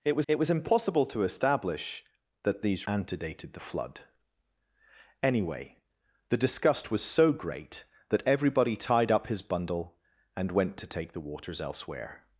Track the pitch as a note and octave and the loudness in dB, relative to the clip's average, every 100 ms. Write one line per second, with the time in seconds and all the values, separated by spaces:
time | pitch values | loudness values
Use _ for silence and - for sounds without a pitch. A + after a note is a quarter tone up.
0 | D3 C#3 D3+ D3 D#3 D#3+ D#3 A3+ G#3+ D#3+ | 0 0 0 2 2 0 2 2 4 2
1 | C3 A2+ F#2 - C3 C#3 F#2+ D#2 - - | 2 0 0 2 2 2 0 -4 -6 -10
2 | _ _ _ _ G#2 F#2+ G#2 F#2 - G#2 | _ _ _ _ -2 0 0 0 0 -2
3 | F#2 E2+ D#2+ - D2+ E2+ - E2 B1 - | -2 -4 -6 -8 -14 -14 -8 -8 -8 -12
4 | - _ _ _ _ _ _ _ _ - | -20 _ _ _ _ _ _ _ _ -20
5 | - _ C3+ B2 F2 C2+ C2+ _ _ _ | -20 _ 2 2 0 -4 -12 _ _ _
6 | _ _ _ A#2+ B2 - D#3+ C#3 - G#2+ | _ _ _ 2 2 4 2 2 0 -2
7 | - - D#3+ C3+ E2 C2+ D2+ - - _ | 2 4 4 4 -6 -8 -8 -10 -10 _
8 | _ G#2+ - C#3 C#3+ C3+ A#2+ G#2+ - A#2 | _ 0 2 2 2 2 2 0 2 2
9 | A#2 G#2+ - G#2 - F2 F2 F2 E2+ _ | 4 2 2 -6 -2 -4 -2 -4 -6 _
10 | _ _ _ - F#2 F2+ F#2 - - F2 | _ _ _ -6 0 2 0 -2 -6 -6
11 | D#2+ F2+ D2 D2 - D#2+ D2 - - C#2 | -6 -10 -10 -10 -8 -6 -6 -8 -8 -10
12 | A1 - _ | -10 -14 _